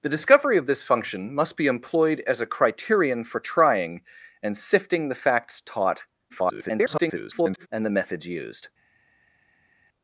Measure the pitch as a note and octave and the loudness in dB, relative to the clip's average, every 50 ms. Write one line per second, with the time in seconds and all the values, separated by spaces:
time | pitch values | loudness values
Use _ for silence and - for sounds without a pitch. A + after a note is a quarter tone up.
0 | - C#3+ D3 D3+ - - C#4 C#4+ C#4+ C#4+ A#3 F3 C3 C3 C3+ - - - B2+ A#2 | -2 -2 -4 -2 6 6 6 6 6 2 2 2 2 0 -2 -2 2 0 0 0
1 | A#2 - - F#2+ F#2 A2+ C#3 C#3+ D#3+ D#3+ - - D#3 C#3 B2 A#2+ - - - E3 | 0 -6 -8 -8 -8 -6 -2 -2 -2 -2 -2 -2 0 0 0 -2 -4 -2 2 2
2 | D#3+ D#3 D#3 C#3+ - - B2+ A#2+ A#2 - - - C#3 A#2 G#2+ - - - G#3+ G3+ | 2 2 2 0 0 -2 -2 -2 -2 -6 0 2 2 2 2 -4 -2 0 2 2
3 | E3+ C3+ B2 A#2+ A2+ - - A#2 - - - E3+ D#3+ D3 A#2 G2 F2 E2 E2+ F2+ | 2 2 0 -4 -6 -6 -8 -8 -8 -2 4 4 6 6 6 2 0 -4 -6 -12
4 | _ - - - - - _ _ - G#2+ G2+ - - - - F#3 F#3+ _ F3+ E3 | _ -20 -20 -20 -20 -20 _ _ -6 -6 -6 -6 0 2 2 2 2 _ -2 -2
5 | D#3 C#3 B2 - - C#3 B2 A#2 - - - - _ - - A2+ G2 F#2 E2 - | 0 -4 -6 0 2 2 2 2 0 -4 -18 -16 _ -10 -4 0 0 0 0 -2
6 | - _ _ _ _ _ - - F#2 F2+ - - - - - - A3+ - - D3+ | -8 _ _ _ _ _ -6 -2 -2 -2 -2 -2 -6 -6 -2 -2 -2 -2 0 -2
7 | F3 D#3+ - - G#1 - - - E3 F3 F#2+ - - _ A2+ A2 A2 A2 G2+ G2 | -2 -2 -4 -8 -10 -10 -2 -2 0 0 -2 -6 -10 _ -6 -4 -2 0 0 0
8 | F2+ - G2 E2 D2+ F2 F2 D#2+ B1+ A1 - - - - _ _ _ _ _ _ | -2 -2 -8 -10 -8 -8 -8 -8 -8 -10 -12 -14 -16 -18 _ _ _ _ _ _
9 | _ _ _ _ _ _ _ _ _ _ _ _ _ _ _ _ _ _ _ _ | _ _ _ _ _ _ _ _ _ _ _ _ _ _ _ _ _ _ _ _